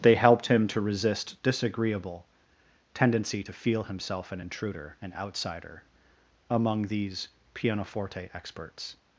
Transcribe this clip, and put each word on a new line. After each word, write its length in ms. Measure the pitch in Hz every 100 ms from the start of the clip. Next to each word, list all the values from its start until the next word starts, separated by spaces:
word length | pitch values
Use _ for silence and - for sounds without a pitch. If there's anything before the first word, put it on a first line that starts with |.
They 140 | 120
helped 320 | 110 120 117 -
him 200 | 117 107
to 120 | 110
resist 560 | 104 101 110 98 - -
disagreeable 800 | 131 - 120 98 113 104 92 85 - _ _ _ _ _ _
tendency 500 | - 123 113 107 104
to 120 | 98
feel 320 | - 120 110
himself 480 | 101 92 - 92 -
an 80 | 92
intruder, 580 | 90 - 107 87 73 -
an 120 | 98 87
outsider, 680 | 101 - 101 85 80 80 _ _ _ _ _ _ _
among 400 | 120 113 107 101
these 420 | 104 101 92 - _ _
pianoforte 760 | - 120 107 101 107 98 95 90
experts. 640 | 87 - - 82 - - - _